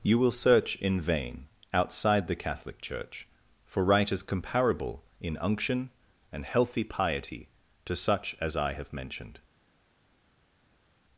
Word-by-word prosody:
You 110 +3 +5
will 125 0 +4
search 120 +1 +5
in 95 -1 0
vain 70 -7 -3 0.3
outside 105 -3 +4
the - - -2
Catholic - - -8
Church - - -9 0.4
for 95 - -1
writers 100 0 +4
comparable 100 +7 -1 0.2
in 80 -3 -5
unction 125 - -1 0.4
and 70 -1 -9
healthy 120 +2 +1
piety 70 0 -3 0.3
to - - -3
such - - +3
as 80 0 -2
I 70 -2 -1
have 70 +1 -11
mentioned. 65 -2 -10
95 Hz, 125 wpm, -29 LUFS, 75-115 Hz, 0.4 s, You